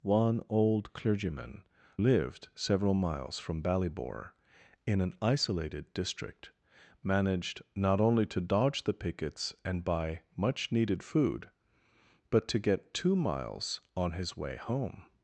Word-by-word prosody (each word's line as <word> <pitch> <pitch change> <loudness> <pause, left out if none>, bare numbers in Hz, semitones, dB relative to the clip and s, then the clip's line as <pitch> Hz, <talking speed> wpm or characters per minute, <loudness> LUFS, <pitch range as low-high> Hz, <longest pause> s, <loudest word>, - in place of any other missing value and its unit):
One 110 +3 +4
old 110 -1 +3
clergyman, 100 - -2 0.3
lived - - +3
several 100 -1 +2
miles 80 -8 -1
from 80 -3 -5
Ballybor 90 -8 -2 0.6
in 100 -3 +2
an 90 0 -1
isolated 110 - 0
district, - - -5 0.5
managed 95 -2 +1
not 95 +1 +3
only 110 0 +6
to 95 - -3
dodge 105 +10 +2
the 105 - +1
pickets 90 -4 -4
and 90 -1 -3
buy 80 -1 -1 0.2
much 130 +9 0
needed 115 -5 +2
food, - - +1 0.8
but - - +4
to - - +2
get - - 0
two 185 +2 +3
miles 75 - -2 0.2
on 90 -2 0
his 90 0 -5
way - - -6
home. - - -4
95 Hz, 130 wpm, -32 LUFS, 85-110 Hz, 0.8 s, only